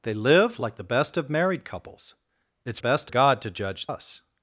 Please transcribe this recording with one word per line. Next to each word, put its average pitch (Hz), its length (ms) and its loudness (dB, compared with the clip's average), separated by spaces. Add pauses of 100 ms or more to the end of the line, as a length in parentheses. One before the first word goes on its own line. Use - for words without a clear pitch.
They 113 100 -4
live 156 460 4
like 117 160 -4
the - 80 -14
best 123 340 0
of 147 120 -4
married 165 360 -2
couples; - 500 -14 (500)
it's 117 140 -6
best 131 340 0
God 131 340 4
to 110 100 -8
judge 95 380 -8
us. - 380 -10 (180)